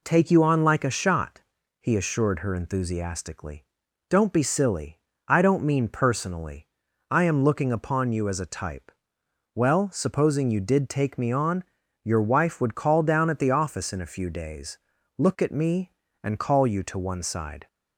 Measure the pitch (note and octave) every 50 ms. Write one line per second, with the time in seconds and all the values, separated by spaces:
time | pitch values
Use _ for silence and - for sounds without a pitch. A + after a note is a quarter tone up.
0 | _ - E3 E3 E3 - F3 E3 D#3+ D#3 D#3+ D#3+ D#3 D#3 D#3 D3+ - C3+ - -
1 | - G3 F3+ C#3 - - _ - _ _ _ _ _ _ _ _ _ B2+ A2+ G2+
2 | F#2 - - A#2+ A2+ G#2 F#2+ E2 - G2+ F#2 F2+ F2 E2+ G2+ F#2+ F#2 E2+ F2+ F2
3 | E2+ F2 E2+ - - - D#2 - - D2+ D2 D2 _ _ _ _ _ _ _ _
4 | _ _ F3+ F#3+ A3 G3 - E3+ C3+ - - - C#3+ B2 G2 D#2+ D2 C#2+ - _
5 | _ _ _ _ _ - C#3 E3+ F#3 G3 G3 - - D3+ D3 C3+ A#2+ G#2 - -
6 | C3+ B2+ G#2+ - - G2 F2 E2 D#2+ D#2 C#2+ D2 _ _ _ _ _ _ _ _
7 | _ _ C3 D#3+ F3+ E3+ D#3 C#3 C3 D3+ C#3+ - D3 B2+ A#2+ A2 - - C#3 C3
8 | B2+ B2 A2+ A2 G#2 G2+ G2 F2+ F#2 - - - F#2+ F2 C#2+ C2+ _ - _ _
9 | _ _ _ _ _ _ _ _ _ _ _ A2 A#2+ C3 D3+ F#3 G3+ G3 - -
10 | - C3 - C#3+ D3+ D#3 C#3+ C#3+ C3+ B2 A2 G#2 F#2+ G2 C3 C#3+ C#3 - - C#3
11 | C#3+ C3+ - - B2 A#2 B2 C#3 D3+ D#3+ F3 F#3 F3+ _ _ _ _ _ _ _
12 | _ G#2+ A2+ A2 G#2+ G#2+ B2 C#3+ E3 E3 - - B2+ A#2 - - - D3+ D#3 E3
13 | D#3+ D#3 D#3 D#3 D#3+ E3 D#3 - C#3+ C3 B2+ D3 D#3 C#3+ - F#2+ F2+ - - F#2
14 | F2 - - - F#2 F2 D#2+ E2+ D#2+ D#2 D#2 D2 C#2+ - - _ _ _ _ _
15 | _ _ _ - C#3 F#3 - - F3+ - - C#3 D#3+ E3 E3+ F#3 F#3 _ _ _
16 | _ _ _ _ - A2 G#2+ - - - C#3+ C#3 C3+ B2 G2+ G2 F#2 - - G2
17 | F2+ F#2+ F#2 F2+ F2 - - F2+ D#2 D2+ D2 D2+ - _ _ _ _ _ _